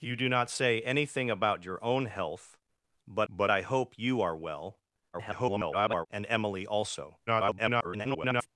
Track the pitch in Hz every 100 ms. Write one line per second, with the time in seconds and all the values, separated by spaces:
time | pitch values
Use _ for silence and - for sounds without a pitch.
0 | 117 120 131 123 123 - 127 113 120 139
1 | 147 139 123 101 107 90 90 92 117 131
2 | 120 95 82 82 - - _ _ _ _
3 | - 104 104 95 101 101 92 131 123 -
4 | 120 127 90 80 82 73 87 - _ _
5 | _ 87 104 104 123 101 87 95 107 87
6 | 82 104 104 113 107 95 101 104 104 -
7 | 71 - - 113 104 95 113 120 - 104
8 | 113 135 127 123 -